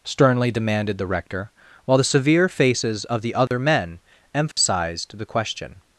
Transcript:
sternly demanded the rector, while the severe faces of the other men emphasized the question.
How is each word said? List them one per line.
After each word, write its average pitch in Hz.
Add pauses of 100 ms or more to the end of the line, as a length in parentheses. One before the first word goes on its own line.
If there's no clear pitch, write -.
sternly 123
demanded 107
the 98
rector, 92 (340)
while 131
the 135
severe 156
faces 113
of 117
the 117
other 123
men 110 (340)
emphasized 92
the 107
question. - (160)